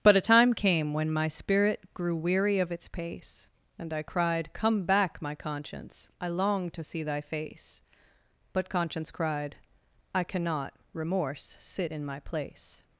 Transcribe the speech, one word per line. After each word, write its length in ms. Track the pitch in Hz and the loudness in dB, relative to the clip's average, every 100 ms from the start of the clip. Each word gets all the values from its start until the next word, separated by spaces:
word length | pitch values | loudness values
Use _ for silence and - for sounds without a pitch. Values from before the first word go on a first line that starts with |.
But 140 | 214 190 | 8 8
a 40 | |
time 320 | 185 226 247 | 8 6 8
came 400 | 233 202 165 151 | 4 4 4 2
when 180 | 151 156 | 0 0
my 160 | 156 156 | 0 0
spirit 640 | - - 196 208 - - | -4 0 2 4 0 -8
Grew 220 | - 175 | -4 -2
weary 420 | 165 165 190 202 196 | 0 2 2 2 2
of 140 | 175 | 0
its 160 | 170 - | -4 -6
pace: 600 | - 170 180 - - - _ _ - | -8 -6 -8 -8 -10 -12 _ _ -10
And 160 | 165 | -6
I 80 | 156 | -4
cried, 500 | 156 180 170 165 160 | -2 0 2 0 -2
"Come 300 | - 220 214 | 0 2 2
back, 360 | 175 196 185 - | 4 2 2 -2
my 140 | 151 | -8
Conscience, 760 | 151 156 147 147 - 135 - - _ | -6 -6 -6 -8 -12 -12 -14 -18 _
I 80 | 175 | -4
long 440 | 175 196 202 175 | 0 0 0 -2
to 120 | - | -6
see 200 | 156 165 | -6 -4
thy 180 | 151 147 | -2 -4
face;" 640 | - 156 156 - - - _ _ _ _ _ _ _ | -4 -6 -6 -10 -12 -12 _ _ _ _ _ _ _
But 160 | 185 185 | -2 0
Conscience 400 | 185 165 160 156 | -2 -2 -2 -6
cried, 460 | - 160 147 147 - _ _ _ _ _ | -2 -2 -2 -4 -8 _ _ _ _ _
"I 100 | 185 | -4
cannot, 500 | 175 185 170 151 135 _ _ | -2 -2 0 -2 -4 _ _
Remorse 600 | 160 160 190 139 143 - - | -6 -2 0 -2 -4 -10 -10
sit 360 | - - 175 | -8 -4 -4
in 120 | 156 | -4
my 160 | 143 139 | -6 -6
place." 640 | - 156 139 - - - _ | -4 -4 -4 -8 -12 -12 _